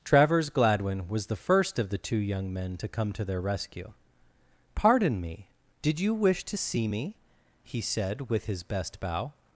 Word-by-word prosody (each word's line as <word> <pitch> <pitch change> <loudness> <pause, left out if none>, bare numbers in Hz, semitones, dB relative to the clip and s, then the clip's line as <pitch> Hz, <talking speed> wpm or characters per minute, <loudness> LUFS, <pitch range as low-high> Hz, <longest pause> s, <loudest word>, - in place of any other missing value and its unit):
Travers 150 +2 +6
Gladwin 100 -8 +2
was 105 +1 -3
the 110 - -2
first 190 - +3
of 110 -5 -1
the 100 - -2
two 110 - -3
young 100 -2 -2
men 95 -1 -5
to 110 - -5
come 110 -2 -3
to 105 - -4
their 95 -2 -3
rescue. 100 0 -5 0.8
"Pardon 210 - +5
me! 85 +3 -10 0.3
Did 155 +2 +1
you 210 +4 +2
wish 190 -4 +3
to 205 - -4
see 115 - 0
me?" 120 - -4 0.5
he 120 - -6
said 110 +2 -2
with 110 0 0
his 95 -5 -4
best 95 -2 -5
bow. 95 - -4
110 Hz, 180 wpm, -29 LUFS, 95-150 Hz, 0.8 s, Travers